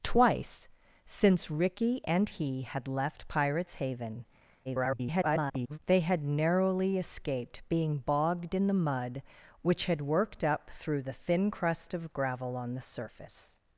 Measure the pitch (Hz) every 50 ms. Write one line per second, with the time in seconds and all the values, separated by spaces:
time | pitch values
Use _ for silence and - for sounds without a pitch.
0 | - - - 233 247 214 139 131 - - - - - - - _ _ - - _
1 | _ - - - - 202 185 175 - - 151 151 175 185 - - 233 233 247 -
2 | - - 165 180 208 - - - 156 139 131 131 131 - - 135 123 135 135 135
3 | 135 151 - - - - - 151 143 143 143 165 180 - - - 143 131 127 123
4 | 120 110 110 113 117 _ _ - _ _ _ _ _ 131 131 127 127 131 135 120
5 | 127 120 156 190 175 160 151 160 147 139 - 131 123 - 147 151 - - 185 185
6 | 160 170 190 160 147 143 147 147 156 165 180 185 190 190 185 185 185 190 190 185
7 | 175 - - - - 151 135 127 120 - - - - - 165 165 160 156 147 143
8 | - - 147 147 151 165 180 175 170 165 190 190 196 196 196 190 170 151 135 127
9 | 127 127 123 135 - - - - - - - _ - 170 175 - - - 170 147
10 | 143 139 156 170 214 214 - - 160 151 147 - - - - - - 160 151 143
11 | 131 131 123 - - - 170 175 196 208 - - 185 170 165 - - - - 170
12 | 165 156 _ - 135 131 127 123 127 123 123 127 123 120 123 123 120 - - -
13 | 117 107 - - 101 - - - - - - _ _ _ _